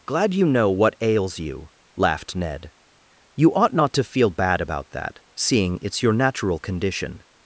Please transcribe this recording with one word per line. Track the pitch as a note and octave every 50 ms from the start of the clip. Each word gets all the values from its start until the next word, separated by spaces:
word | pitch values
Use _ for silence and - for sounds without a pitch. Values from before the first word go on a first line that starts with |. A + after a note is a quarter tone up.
| _
"Glad | - C3+ E3 G3+ G#3+ F3+
you | G3 F#3
know | D#3+ C3 B2 A2 G2
what | F#2+ F#2+ G#2+ A2 - _
ails | A#2 A2+ A2 G#2+ F#2+ F#2+ -
you," | - D#2+ D2 C2+ C2+ D2+ C#2 _ _ _ _ _
laughed | - F#2+ F2 D#2 D2 - - -
Ned. | F#2 F2 D#2+ D2 C2 - D#2 _ _ _ _ _ _ _ _ _ _ _ _ _
"You | - D3+ E3 -
ought | F3+ A3 -
not | - E3+ D3+ C3+ -
to | C#3+ B2
feel | - - C3 A#2+ G#2
bad | E2 - F#2+ F#2 F#2 E2
about | E2 D#2 D#2 C#2+ C2+ _
that, | - D#2 E2+ - - - _ _ _
seeing | - - - C3+ A2 F#2+ F2+ F2+ -
it's | - G2+ - -
your | - A#2 G#2+
natural | A#2 C3+ C3 - - - G2 E2+
condition." | D#2 - - F#2 E2+ F#2+ G2 F2 - - C2+ C#2+ - - _ _ _ _